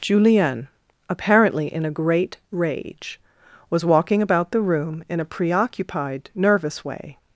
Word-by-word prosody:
Julien, 200 - +3 0.4
apparently 195 -4 +3
in 160 0 -4
a 155 - -3
great 165 +3 -1
rage, 170 -6 -5 0.5
was 170 0 -1
walking 170 +6 +3
about 175 -4 +1
the 230 - +1
room 160 -4 -2
in 170 - -4
a 160 - -3
preoccupied, 175 - -3
nervous 190 -6 +1
way. 140 -1 -12
170 Hz, 130 wpm, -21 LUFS, 155-200 Hz, 0.5 s, Julien